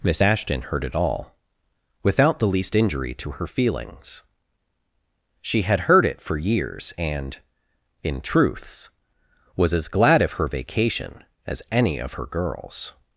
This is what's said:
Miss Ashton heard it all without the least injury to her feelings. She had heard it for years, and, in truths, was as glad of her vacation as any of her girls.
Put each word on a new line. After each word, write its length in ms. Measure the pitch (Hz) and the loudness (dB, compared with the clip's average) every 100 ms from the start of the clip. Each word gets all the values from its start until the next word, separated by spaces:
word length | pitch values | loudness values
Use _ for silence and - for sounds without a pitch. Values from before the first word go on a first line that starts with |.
Miss 180 | 98 80 | 2 4
Ashton 420 | 98 107 - 69 | 4 2 -2 -6
heard 220 | - 73 | -4 -4
it 120 | 67 80 | -2 0
all 380 | 85 50 - _ _ _ _ _ _ _ | 0 -2 -8 _ _ _ _ _ _ _
without 360 | 98 - 147 165 | 0 4 4 4
the 100 | 104 | 2
least 260 | 92 92 | 2 2
injury 400 | 107 110 71 64 | 2 2 0 -6
to 180 | 64 76 | -8 -10
her 140 | - 87 | -6 -6
feelings. 760 | - 123 65 58 - - - _ _ _ _ _ _ _ _ _ _ _ _ | 0 0 0 -8 -12 -8 -8 _ _ _ _ _ _ _ _ _ _ _ _
She 200 | - 113 | -2 0
had 200 | 95 101 | 2 0
heard 240 | - 185 107 | 4 4 4
it 140 | - | -4
for 180 | - 78 | -6 -2
years, 560 | 85 113 62 50 - - | 0 0 -2 -6 -8 -4
and, 400 | 82 73 67 - _ _ _ _ _ _ | -4 -4 -6 -12 _ _ _ _ _ _
in 180 | 82 69 | -6 -4
truths, 680 | - 165 104 - - - - _ _ _ _ _ _ - | 0 2 2 -2 -8 -8 -8 _ _ _ _ _ _ 0
was 180 | 87 | 2
as 140 | 87 76 | 2 0
glad 340 | 95 120 160 | 4 6 6
of 120 | 87 | 2
her 140 | - 78 | 0 -4
vacation 760 | 67 64 - 113 - 50 - _ _ - | -4 -4 0 0 -2 -8 -14 _ _ -6
as 160 | - - | -6 -2
any 260 | 117 110 69 | 2 2 0
of 160 | 64 | -6
her 120 | - 60 | -8 -6
girls. 680 | 82 87 - - - - _ _ | -4 -4 -6 -8 -6 -6 _ _